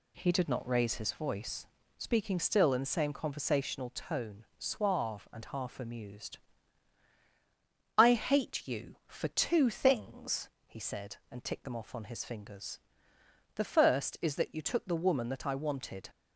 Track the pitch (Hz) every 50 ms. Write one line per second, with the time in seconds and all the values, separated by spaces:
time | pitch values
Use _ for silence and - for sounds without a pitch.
0 | _ _ _ - - 180 180 - 175 165 127 - - 127 127 123 123 117 - -
1 | 110 - - - 156 147 107 98 113 - - - - _ _ _ _ _ _ _
2 | - - 240 226 - - 185 175 - - - 214 180 143 131 127 135 - - 175
3 | 151 147 143 - - 151 139 147 - - 156 143 139 - - - 131 120 _ -
4 | - - 170 135 117 107 101 101 107 _ _ _ - - - - 208 202 190 151
5 | 120 113 107 104 - - - 120 107 - - 139 131 120 - - 123 117 120 117
6 | 107 101 101 104 - - - - _ _ _ _ _ _ _ _ _ _ _ _
7 | _ _ _ _ _ _ _ _ _ _ _ _ _ _ _ _ _ _ _ -
8 | 226 240 247 220 - - 277 285 220 - - - - - 120 107 - - - _
9 | _ _ - - - 151 _ - - - 339 330 277 233 - - - 262 269 220
10 | 202 - 92 - - - - - - - _ _ _ _ - 113 - - - 101
11 | 101 104 - - _ _ - 123 - - 131 - _ 127 123 117 110 - - 117
12 | 107 107 120 - - - 120 107 101 - 101 98 - - - - _ _ _ _
13 | _ _ _ _ _ _ _ _ _ _ _ - 208 - - 330 269 160 123 139
14 | - - - - - 156 143 - 160 - - 156 147 - - - _ - 170 165
15 | 170 185 160 127 117 117 131 - - 143 135 135 151 151 139 131 - - - 98
16 | - - _ _ _ _ _